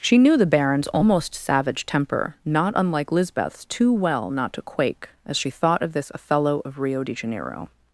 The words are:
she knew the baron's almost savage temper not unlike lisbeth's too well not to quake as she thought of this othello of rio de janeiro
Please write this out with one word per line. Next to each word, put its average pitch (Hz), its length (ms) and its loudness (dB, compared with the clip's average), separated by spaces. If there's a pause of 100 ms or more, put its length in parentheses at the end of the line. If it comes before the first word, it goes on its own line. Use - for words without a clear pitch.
she 240 140 4
knew 277 180 6
the 220 120 4
baron's 143 400 2
almost 185 480 2
savage 135 500 -2
temper - 580 -2
not 160 320 0
unlike 165 360 -2
lisbeth's 165 540 -4
too 240 280 0
well 156 380 -2
not 131 220 -4
to - 80 -10
quake - 480 -4 (180)
as - 100 -6
she - 140 -4
thought 165 320 0
of 165 100 -6
this 147 220 -6
othello 147 500 0
of 139 140 -12
rio 135 240 -2
de 123 120 -6
janeiro 107 540 -8 (260)